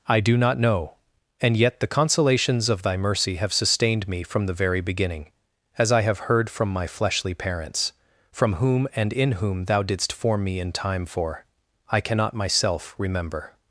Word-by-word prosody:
I 110 - +5
do 115 +3 +4
not 120 +1 +3
know. 105 -10 +1 0.4
And 120 -2 +3
yet 125 +2 +3
the - - -1
consolations 135 -5 +3
of 100 -5 -1
thy 95 -2 0
mercy 95 -1 0
have 105 -3 -3
sustained 110 -1 +3
me 90 -2 -5
from 100 +5 -2
the 95 - -3
very 90 +1 0
beginning, 90 -4 -4 0.5
as 120 0 +3
I 120 -2 +6
have 105 -2 0
heard 115 -1 +1
from 110 +1 -2
my 90 -2 -3
fleshly 90 +2 -1
parents, 90 -4 -3 0.4
from 100 - +1
whom 130 +1 +1
and 110 -1 0
in 135 +2 +1
whom 95 -3 -3
thou 100 0 +2
didst 95 -2 -1
form 110 -4 -1
me 95 -1 -3
in 90 0 -5
time 95 0 -3
for 80 -2 -6 0.4
I - - +3
cannot 110 0 -1
myself 100 -5 0
remember. 90 -5 -5
100 Hz, 185 wpm, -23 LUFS, 90-115 Hz, 0.5 s, I